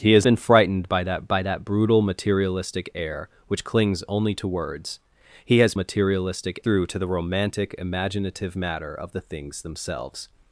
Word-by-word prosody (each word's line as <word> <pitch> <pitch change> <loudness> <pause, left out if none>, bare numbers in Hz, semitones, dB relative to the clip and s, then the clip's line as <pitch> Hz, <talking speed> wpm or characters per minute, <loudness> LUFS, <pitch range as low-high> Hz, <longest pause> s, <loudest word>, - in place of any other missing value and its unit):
He 110 0 +7
has 105 -1 +8
been 120 -3 +6
frightened 95 -6 +5
by 95 -2 +1
that 90 0 -4
by 95 -2 +1
that 95 -1 -4
brutal 110 +2 +4
materialistic 95 -2 -1
air - - -6 0.2
which - - -3
clings 105 -3 +1
only 105 +1 0
to 100 - -6
words; 90 -1 -5 0.5
he 120 -1 +6
has 115 -4 +6
materialistic 95 -2 -1
through 95 -6 +2
to 100 - -5
the 95 - -3
romantic, 95 +3 -2
imaginative 95 +1 -4
matter 80 -4 -5
of - - -11
the - - -6
things 70 -2 -11
themselves. - - -8
95 Hz, 165 wpm, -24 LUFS, 90-105 Hz, 0.5 s, has